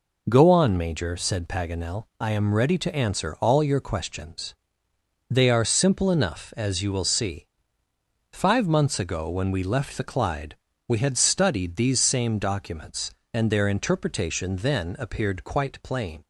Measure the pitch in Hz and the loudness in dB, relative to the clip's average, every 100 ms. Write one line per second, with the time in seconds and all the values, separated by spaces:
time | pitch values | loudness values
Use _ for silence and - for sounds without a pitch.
0 | _ _ - 120 170 175 139 90 82 78 | _ _ 2 6 8 8 4 2 -2 -4
1 | 85 87 - 95 85 90 82 85 85 98 | -4 -4 -4 -4 -4 -6 -4 -6 -6 -8
2 | - _ 110 107 104 104 135 185 175 151 | -10 _ -2 0 2 2 2 0 -2 -2
3 | 113 - 78 - 110 143 151 139 - 98 | -2 -2 -6 0 2 4 4 0 0 -4
4 | - - 80 - - - _ _ _ _ | -4 -10 -14 -12 -14 -16 _ _ _ _
5 | _ _ _ 127 127 117 110 - 185 190 | _ _ _ 4 4 4 2 2 2 2
6 | 190 170 104 - - - 104 90 101 95 | 2 2 0 -4 -14 -6 -4 -2 -2 0
7 | 87 - 104 73 _ _ _ _ _ _ | -2 -2 -2 -6 _ _ _ _ _ _
8 | _ _ _ - 185 247 190 156 143 - | _ _ _ 0 2 4 4 4 2 0
9 | 90 85 80 90 95 95 92 127 143 - | -4 -4 -2 -2 0 0 0 -2 -4 -8
10 | - 135 101 76 76 - _ _ - 113 | -4 -2 -2 -4 -10 -18 _ _ -4 0
11 | 135 123 - - 190 117 90 87 123 127 | 0 2 0 2 2 0 -4 0 0 2
12 | - 131 117 107 98 98 - 80 - - | 0 0 0 0 -2 -4 -6 -12 -10 -10
13 | - - _ 117 113 104 101 98 - 185 | -10 -12 _ 0 2 2 2 0 0 -2
14 | 175 - 82 - 92 95 120 135 82 104 | -2 -4 -4 -4 -4 -2 -2 -2 -4 -8
15 | 123 - 104 95 - 147 139 - - 131 | -8 -2 -2 -2 -4 -4 -4 -8 -8 -6
16 | 95 78 | -6 -8